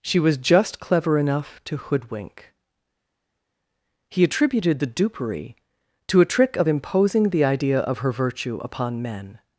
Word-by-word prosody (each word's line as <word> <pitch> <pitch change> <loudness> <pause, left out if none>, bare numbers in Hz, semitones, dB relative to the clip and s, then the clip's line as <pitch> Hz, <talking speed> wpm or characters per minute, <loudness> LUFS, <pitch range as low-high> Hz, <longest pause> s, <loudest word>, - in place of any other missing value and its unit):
She 180 - +1
was 160 -3 +3
just 175 - +3
clever 165 -3 +1
enough 145 0 -2
to 150 - -6
hoodwink. 115 - -7 1.6
He 180 - +1
attributed 215 - +1
the 145 - -1
dupery 125 - -4 0.5
to 185 -1 +6
a - - +8
trick 255 +7 +2
of 175 -3 +2
imposing 195 - +2
the 165 -6 +2
idea 135 0 +1
of 130 -3 -3
her 135 +3 -1
virtue 125 -1 -4
upon 120 -1 -6
men. 105 -2 -10
145 Hz, 145 wpm, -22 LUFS, 125-175 Hz, 1.6 s, a